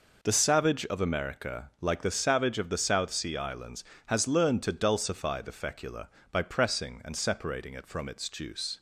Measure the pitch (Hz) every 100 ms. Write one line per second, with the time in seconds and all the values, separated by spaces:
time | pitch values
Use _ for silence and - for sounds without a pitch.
0 | _ _ - - - 151 156 139 - 95
1 | 90 78 69 - - 62 69 _ 85 85
2 | 95 - - 135 127 113 87 87 - 98
3 | 92 - 85 73 69 64 60 60 - -
4 | - 113 120 156 160 120 - 85 107 107
5 | - 90 76 67 - - 71 - 65 58
6 | - - _ 92 87 - 120 - 67 60
7 | - 78 - 101 82 65 67 65 - 87
8 | 69 60 - - 67 - - -